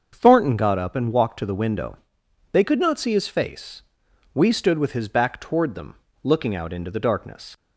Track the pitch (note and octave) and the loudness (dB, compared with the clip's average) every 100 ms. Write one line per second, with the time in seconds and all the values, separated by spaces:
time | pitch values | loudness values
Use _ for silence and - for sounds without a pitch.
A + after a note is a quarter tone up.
0 | _ - A#3+ B3+ D3 A2 G#2+ F#2+ F2+ C3+ | _ 4 6 8 4 0 2 2 -2 -4
1 | A#2 A#2+ A2+ - G2+ G2 A2 G2+ A#1+ G#1+ | 0 2 0 -2 -6 -2 -2 -2 -6 -12
2 | _ _ _ _ _ F3+ G3 C#4+ E4+ D4 | _ _ _ _ _ 0 2 0 0 -2
3 | A#3+ G#3 - - G#2+ - - - _ _ | -2 -2 -2 -4 -6 -8 -20 -20 _ _
4 | _ _ _ B2+ G#3 A#3 G3 D#3+ C#3+ A#2+ | _ _ _ 2 2 2 0 0 -2 -4
5 | G#2 A#2+ B2 - - D#3+ D#3+ F2 D#2 - | -2 0 0 -4 -6 -2 -2 -6 -16 -18
6 | _ _ B2+ D#3 B2+ F#2 E2 F2 F2 G#2+ | _ _ 0 0 0 -4 -6 -6 -6 -4
7 | A#2+ G2+ - - - - _ | -2 -2 -6 -20 -20 -20 _